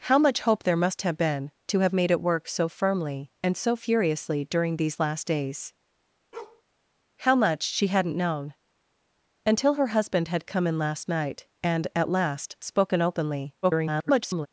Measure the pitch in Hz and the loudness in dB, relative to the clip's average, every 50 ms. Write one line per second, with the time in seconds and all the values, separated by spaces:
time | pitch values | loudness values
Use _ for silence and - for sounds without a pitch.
0 | - - 262 285 302 285 - - - 233 220 - - 185 170 170 175 185 - - | 2 4 4 6 6 4 2 2 2 2 0 2 2 0 2 2 2 0 -2 -2
1 | - 185 160 - 170 160 147 139 135 147 _ _ _ - - 190 190 180 185 185 | -4 -4 0 0 0 0 0 -2 -6 -10 _ _ _ -2 0 2 2 2 2 2
2 | 180 170 170 170 170 175 170 160 _ - - - 165 165 - - 196 196 196 185 | 2 2 2 2 2 0 0 0 _ -6 -2 -2 -2 -2 -2 -2 0 0 0 0
3 | 160 147 139 135 139 - _ _ - 185 180 - - 233 240 226 - - 226 226 | -2 -4 -6 -6 -10 -12 _ _ -2 -2 -2 0 -2 -2 -2 -2 -2 0 2 2
4 | 196 160 151 151 - - 156 147 143 _ - 170 170 170 165 156 160 156 - - | 2 2 0 -2 -2 -4 -2 -2 -2 _ 0 0 0 0 0 0 -2 -2 0 -2
5 | 160 151 156 156 - - 160 147 139 135 131 - - - _ _ _ _ _ _ | -2 -2 -2 -6 -4 -2 -2 -2 -2 -4 -6 -10 -14 -16 _ _ _ _ _ _
6 | _ _ _ _ _ _ - 466 - - - _ _ _ _ _ _ _ _ _ | _ _ _ _ _ _ -14 -14 -14 -14 -20 _ _ _ _ _ _ _ _ _
7 | _ _ _ _ - 262 262 254 226 175 160 - - - - - 202 185 190 196 | _ _ _ _ 0 2 4 4 4 2 2 0 -4 -6 -2 -2 0 2 2 0
8 | 180 170 143 170 175 175 160 147 139 147 - _ _ _ _ _ _ _ _ _ | 0 0 -2 -2 -2 -2 -2 -4 -6 -10 -12 _ _ _ _ _ _ _ _ _
9 | _ _ _ _ _ _ _ _ _ 214 220 - - 285 294 285 277 233 208 220 | _ _ _ _ _ _ _ _ _ 0 0 4 4 2 4 4 0 2 2 0
10 | 214 - - 175 165 160 175 170 - - - 190 180 170 160 160 156 151 151 - | 0 2 0 0 0 0 -2 -4 -4 -2 -2 0 0 2 0 0 -2 -2 -4 -4
11 | - - 170 160 151 143 - - - _ _ _ - 170 170 165 160 - _ - | -6 -4 -2 -2 -2 -4 -6 -10 -16 _ _ _ -2 0 0 0 -2 -2 _ -2
12 | 165 - 180 185 180 151 139 143 - - - _ - - _ 202 196 - 190 170 | 0 2 2 0 0 0 -2 -4 -8 -12 -14 _ -16 -2 _ 0 2 2 2 2
13 | 170 175 175 - 156 151 147 139 139 143 _ _ - 185 160 160 160 156 151 151 | 2 0 0 -2 -2 -2 -2 -4 -6 -8 _ _ 0 2 2 2 0 0 -2 -2
14 | - - 277 247 - - 185 165 147 _ | 2 2 0 0 2 -2 -4 -6 -4 _